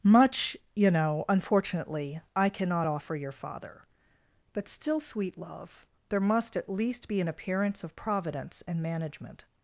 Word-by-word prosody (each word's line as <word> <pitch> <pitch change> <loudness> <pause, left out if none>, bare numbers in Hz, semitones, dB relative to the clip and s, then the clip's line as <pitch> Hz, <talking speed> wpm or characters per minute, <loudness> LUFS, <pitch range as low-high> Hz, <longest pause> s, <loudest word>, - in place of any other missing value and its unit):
Much, 250 +6 +8 0.2
you 205 -2 +7
know, 155 -3 +2
unfortunately, 165 -6 +1
I 195 +1 +5
cannot 175 -4 0
offer 155 +1 -2
your 140 -2 -7
father; 135 - -11 0.7
but - - -5
still, 310 0 -1
sweet 205 -10 -4
love, - - -13 0.2
there 200 -2 +2
must 225 +3 +2
at - - -3
least 235 +5 -2
be 205 -3 0
an 170 - 0
appearance 195 +4 -2
of 160 - -10
providence 180 -10 -3
and 165 -2 -3
management. 165 -2 -6
190 Hz, 150 wpm, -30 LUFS, 160-205 Hz, 0.7 s, Much